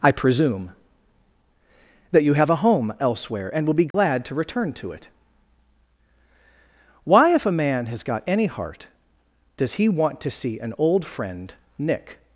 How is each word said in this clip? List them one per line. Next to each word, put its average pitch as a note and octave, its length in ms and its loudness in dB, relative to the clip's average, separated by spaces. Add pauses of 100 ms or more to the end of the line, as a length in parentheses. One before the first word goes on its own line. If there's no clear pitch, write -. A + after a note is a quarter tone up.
I C#3+ 100 6
presume B2 600 0 (1400)
that D#3 120 6
you D3 100 4
have D3+ 160 4
a E3 80 4
home D3 420 2
elsewhere A2 540 -2
and D3+ 140 0
will D#3 60 2
be E3 120 4
glad D3+ 400 0
to C3+ 100 -10
return D#3+ 380 -4
to F#2+ 180 -10
it." - 180 -16 (1900)
"Why, C4 320 6
if D4+ 100 0
a G3+ 60 2
man C#3 360 0
has A2+ 160 -8
got A2+ 220 -4
any G#3 200 0
heart, F2 420 -8 (720)
does C3 160 -2
he G#3+ 160 2
want D#3 320 -2
to C3+ 100 -4
see A2 280 -6
an A2 180 -8
old E3 280 2
friend, F#2 480 -10 (240)
Nick? - 440 -6 (140)